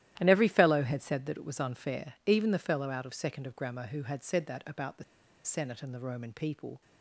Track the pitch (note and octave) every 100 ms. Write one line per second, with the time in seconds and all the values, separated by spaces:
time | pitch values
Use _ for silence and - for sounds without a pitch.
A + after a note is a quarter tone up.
0 | _ - F3+ F#3+ A3 - E3+ D3 B2+ C#3+
1 | - C#3 C#3 D3+ D#3 C#3 C3 B2 C#3+ B2+
2 | - - - G#3+ A3 F#3 - D3+ C#3 C3
3 | B2+ - D3+ - C3 - C3 B2 A2+ D3
4 | C3 C#3 - F3+ D3 B2+ - D3 C#3 -
5 | - _ _ _ - - C#3 A#2+ C3+ B2
6 | B2+ B2 A#2 - D#3 D3 B2 B2+ _ _